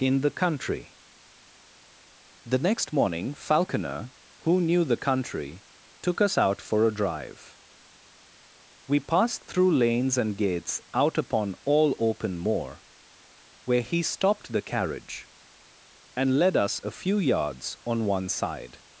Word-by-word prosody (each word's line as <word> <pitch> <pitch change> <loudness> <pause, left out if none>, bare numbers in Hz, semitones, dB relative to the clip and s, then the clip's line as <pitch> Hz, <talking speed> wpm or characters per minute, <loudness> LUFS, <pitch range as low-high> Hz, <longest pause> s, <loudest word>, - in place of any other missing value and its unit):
IN 130 +1 +3
THE 145 +1 +2
COUNTRY. 170 -6 -3 1.5
The 130 +2 +1
next 185 - 0
morning 125 - 0
Falconer, 155 -6 -1 0.3
who 175 +3 +3
knew 175 0 +3
the - - +1
country, 105 - -3 0.4
took 180 -1 -1
us 200 -3 +3
out 100 - +3
for 110 +1 +2
a 110 - 0
drive. 100 -7 -5 1.3
We 145 +1 +3
passed 175 - +1
through 185 0 +3
lanes 125 0 +3
and 110 -4 0
gates 90 -5 -1
out - - +2
upon 105 -3 -1
all 145 0 +4
open 110 -6 -1
moor, 110 +6 -3 0.8
where 125 -1 +2
he 170 +9 -1
stopped 195 +5 0
the - - 0
carriage, - - -5 0.9
and 135 +1 +3
led 185 +2 +4
us 100 - +1
a 105 - -4
few 190 - -1
yards 75 - -1
on 115 -2 -1
one 95 -2 0
side. 60 -8 -4
130 Hz, 135 wpm, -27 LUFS, 105-165 Hz, 1.5 s, all